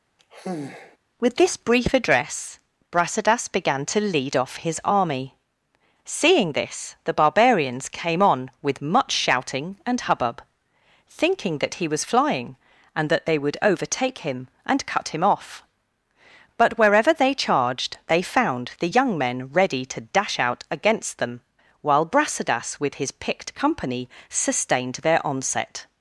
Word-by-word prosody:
With 245 0 +1
this 360 +1 +5
brief 240 +3 +1
address 260 -3 +1 0.3
Brasidas 215 +7 +2
began 150 -9 -1
to 210 - +1
lead 150 -10 -1
off 125 - -1
his 165 -2 -4
army. 145 -10 0 0.7
Seeing 295 - +4
this, - - -5
the 165 - -1
barbarians 155 - +4
came 170 +1 -3
on 130 -10 +3
with 140 -1 -3
much 145 +3 +1
shouting 130 +8 0
and 245 0 -1
hubbub, - - -1 0.7
thinking 305 - -1
that - - -2
he 170 - -3
was 155 -1 -1
flying 140 - 0 0.4
and 155 -1 0
that - - +1
they 160 -1 +2
would 145 0 -3
overtake 210 - 0
him 130 -4 -7 0.2
and 265 +1 0
cut - - -3
him - - -5
off. - - 0 0.9
But 235 0 +4
wherever 215 +7 +6
they 270 -4 +2
charged 125 - 0
they 165 +2 +4
found 125 -8 -1
the 170 - 0
young 240 - +2
men 125 +1 -3
ready 140 -5 +1
to 130 - -9
dash 195 - -1
out 125 -2 -1
against 205 +6 0
them, 120 0 -5 0.4
while 150 +2 +3
Brasidas 295 - 0
with - - -2
his - - -5
picked - - -7
company 130 - -2 0.2
sustained 125 - 0
their 160 -1 +2
onset. 135 -2 -3
165 Hz, 140 wpm, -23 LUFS, -, 0.9 s, wherever